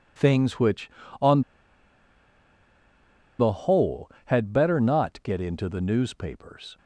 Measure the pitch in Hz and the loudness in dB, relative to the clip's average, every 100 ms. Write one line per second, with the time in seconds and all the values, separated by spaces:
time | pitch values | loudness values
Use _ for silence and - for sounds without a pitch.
0 | _ - 143 135 131 - 117 101 - - | _ 0 2 4 0 2 0 0 -8 -20
1 | - - 139 143 127 _ _ _ _ _ | -20 -2 2 2 0 _ _ _ _ _
2 | _ _ _ _ _ _ _ _ _ _ | _ _ _ _ _ _ _ _ _ _
3 | _ _ _ - 113 104 - 185 107 64 | _ _ _ 0 0 0 0 2 2 -4
4 | - - - 127 104 110 165 165 117 151 | -14 -20 -2 -2 0 0 2 2 2 2
5 | 110 - - 92 90 87 95 92 92 117 | -2 -6 -6 -4 -4 -4 -6 -4 -2 -2
6 | 127 - 82 64 - - - - | -2 -6 -10 -12 -20 -20 -20 -20